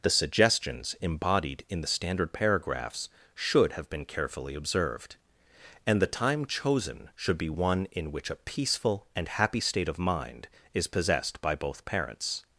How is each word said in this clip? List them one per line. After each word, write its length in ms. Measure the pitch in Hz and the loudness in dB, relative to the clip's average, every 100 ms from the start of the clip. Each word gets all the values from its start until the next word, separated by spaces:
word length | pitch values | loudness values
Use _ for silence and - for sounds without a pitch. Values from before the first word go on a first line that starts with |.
The 60 | 87 | 4
suggestions 840 | - 78 - 113 - - 62 - - | 2 2 6 6 6 -2 -6 -8 -4
embodied 640 | 90 80 90 98 71 69 - | -2 0 2 2 0 -8 -6
in 120 | 90 | -4
the 60 | 76 | -2
standard 460 | - 87 92 82 | -2 -2 0 -2
paragraphs 760 | - 107 98 - 64 60 - - - - | 0 2 2 0 -4 -6 -8 -12 -14 -20
should 380 | - - 151 95 | -6 2 4 4
have 160 | - 78 | 2 -8
been 160 | 76 | -8
carefully 500 | 71 - 71 - 67 | -6 -4 -4 -4 -8
observed; 640 | 73 73 95 78 58 - - _ _ _ - - - | -6 -2 0 0 -4 -12 -20 _ _ _ -20 -20 -6
and 160 | - 107 | 2 4
the 60 | 90 | 4
time 380 | - 120 151 | 2 0 0
chosen 640 | 143 - 139 139 87 60 - | -2 -2 0 0 0 -10 -16
should 220 | - - 82 | -4 -2 0
be 140 | 82 | 0
one 360 | 78 90 92 95 | 2 2 2 0
in 180 | - 78 | -4 -4
which 200 | 71 - | -6 -6
a 60 | - | -8
peaceful 720 | - - 139 - 113 101 - | -6 -4 -2 0 0 0 -4
and 140 | - 85 | -6 -4
happy 320 | - 107 117 | 0 2 2
state 300 | - 98 87 | 0 0 0
of 100 | 95 | 0
mind 480 | 90 85 60 60 - - - | 0 0 -4 -12 -18 -20 -6
is 140 | - - | -4 0
possessed 540 | 95 87 76 - - | 0 2 2 0 -4
by 120 | 78 | -2
both 300 | 76 71 - | 0 -2 -6
parents. 640 | - 101 62 55 - - _ | -4 -2 -2 -6 -6 -8 _